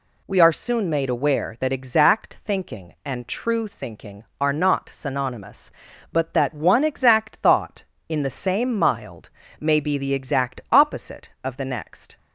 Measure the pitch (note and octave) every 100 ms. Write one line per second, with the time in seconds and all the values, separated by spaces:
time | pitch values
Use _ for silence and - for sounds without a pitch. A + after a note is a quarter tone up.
0 | _ _ - F#3+ E3 D#3+ - A#3+ F#3 D3
1 | C3 B2 C#3+ C3 F2 A2+ C3 C3 C3 D#3+
2 | D3+ G#3+ - - - G3 F3 G#2 F2+ -
3 | C#3+ B2 A#2+ - A#3 A#3 A3 - B2 G#2+
4 | G#2+ G2+ - _ C#3+ D3 F#3 D3+ - -
5 | C#3+ C3+ C#3 A#2+ G2 - - - - -
6 | - E3 D#3+ E3+ C#3+ D3 D#3+ A#3 D4+ -
7 | B3+ A3 - - F#3 B2 F2 - - _
8 | _ D#3 C#3 - F#3+ F#3+ B3+ A3 D#3 A2+
9 | G#2 E2+ - _ - - D#3 D#3 D3 C#3+
10 | C3+ C3+ B2+ C3+ B2 - - A#3+ D4 C3
11 | - - - _ C3+ B2+ C3 A#2+ - -
12 | - - _